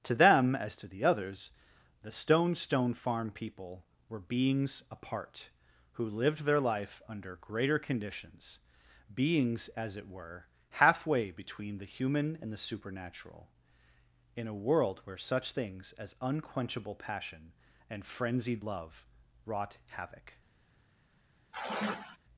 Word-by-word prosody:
To 120 - 0
them 130 +2 +10
as 105 -6 -4
to - - -8
the 95 - -10
others, 95 0 +2 0.5
the 110 - -12
Stone 165 +8 +5
Stone 125 -6 +1
Farm 115 -3 -2
people 95 -4 -11 0.3
were 110 -1 -8
beings 135 +7 +1
apart, - - -9 0.4
who 120 - -3
lived 140 +8 +1
their 145 0 +6
life 105 -6 -1
under 100 -5 -10
greater 120 - +1
conditions, 120 - -6 0.5
beings, 130 -2 +2
as 110 -3 -6
it 105 -1 -12
were, 90 -2 -14 0.3
halfway - - +6
between 105 -1 -9
the 100 - -11
human 145 +8 -1
and 110 - -7
the 105 - -8
supernatural, 95 -5 -9 0.9
in 115 - -6
a 110 - -7
world 105 -1 +2
where 95 -1 -12
such 130 +6 -1
things 100 -7 -6
as 105 -3 -9
unquenchable 130 -6 -3
passion 80 -1 -8 0.4
and 105 -3 -9
frenzied 120 -2 -2
love 85 - -8 0.4
wrought 100 0 -5
havoc. - - -12
110 Hz, 125 wpm, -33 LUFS, 100-130 Hz, 0.9 s, them